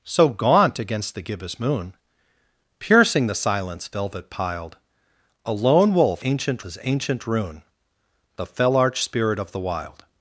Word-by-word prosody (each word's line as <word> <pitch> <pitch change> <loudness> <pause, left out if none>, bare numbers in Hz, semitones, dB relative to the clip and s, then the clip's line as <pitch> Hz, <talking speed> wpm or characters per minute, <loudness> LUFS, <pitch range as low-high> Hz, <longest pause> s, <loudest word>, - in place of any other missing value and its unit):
So 165 -4 +4
gaunt 140 - +4
against 105 -1 -5
the - - -10
gibbous 95 -5 -9
moon, 115 -8 -3 0.8
Piercing 210 - +5
the 100 - -4
silence 95 -4 -3
velvet 100 -3 -8
piled, 85 -3 -7 0.7
A 115 - -3
lone 150 - +4
wolf 170 -3 +2
ancient 135 -3 -3
his 90 -4 -12
ancient 130 -1 -3
rune, 105 -9 -4 0.7
The - - -7
fell 125 +1 +1
arch 130 -1 +2
spirit 110 -4 -1
of 90 -3 -9
the 95 - -7
Wild. 90 -4 -7
115 Hz, 145 wpm, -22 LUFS, 95-130 Hz, 0.8 s, Piercing